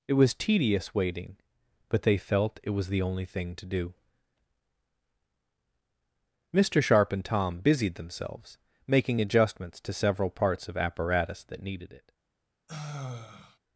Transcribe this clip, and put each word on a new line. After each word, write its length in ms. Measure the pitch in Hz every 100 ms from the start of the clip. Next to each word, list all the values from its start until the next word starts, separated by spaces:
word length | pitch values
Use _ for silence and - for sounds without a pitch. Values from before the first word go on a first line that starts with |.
| -
It 60 |
was 200 | 135 131
tedious 600 | - - 214 120 98 -
waiting, 440 | 104 92 90 92 95 _ _ _ _ _
but 140 | 110
they 140 | - 101
felt 420 | - 101 107 -
it 80 | -
was 160 | 101 92
the 140 | 98
only 240 | 92 92
thing 300 | 92 92 87
to 100 | 87
do. 280 | 92 92 87 - _ _ _ _ _ _ _ _ _ _ _ _ _ _ _ _ _ _ _ _ _ _ _ _ _
Mister 300 | 180 196 156
Sharp 320 | - 107 101
and 100 | 98
Tom 360 | - 107 92 87
busied 360 | 110 147 101
themselves 640 | 85 85 - - 120 - - _ _ -
making 340 | 135 127 117
adjustments 580 | 104 113 110 - 87 -
to 140 | -
several 380 | 98 104 95 95
parts 360 | - 101 90 -
of 100 | 87
apparatus 680 | 87 - 85 101 113 -
that 180 | - -
needed 300 | 98 95 90
it. 180 | 67 _ _ _ _ _ _ _ 156 147 143 131 120 107 104 - _ _